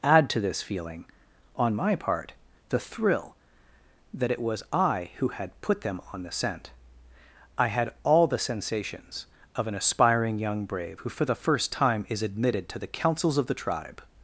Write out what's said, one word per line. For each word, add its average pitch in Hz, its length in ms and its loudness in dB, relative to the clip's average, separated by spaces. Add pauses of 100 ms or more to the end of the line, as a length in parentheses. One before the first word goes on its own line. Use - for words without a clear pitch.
Add 147 280 8
to 120 80 0
this 98 220 -2
feeling, 85 440 -8 (500)
on 117 200 2
my 175 200 0
part, - 380 -4 (360)
the 123 100 2
thrill - 560 -2 (800)
that 127 180 0
it - 100 0
was 113 300 -2
I 123 460 0
who 127 120 0
had - 320 -8
put 101 200 0
them 95 200 -4 (120)
on 92 100 -8
the 87 80 -10
scent. 92 400 -6 (880)
I 120 100 4
had 117 240 0 (100)
all 160 240 8
the 131 120 0
sensations - 880 -6 (280)
of 110 120 -2
an 107 80 -4
aspiring 113 640 4
young 104 260 -2
brave 90 360 -6
who 120 100 -6
for - 160 -2
the 127 100 0
first - 360 0
time 113 380 0
is 107 140 -2
admitted 104 460 0
to - 100 -10
the 101 80 -6
councils 160 500 0
of 131 100 2
the 131 80 0
tribe! - 480 -6 (200)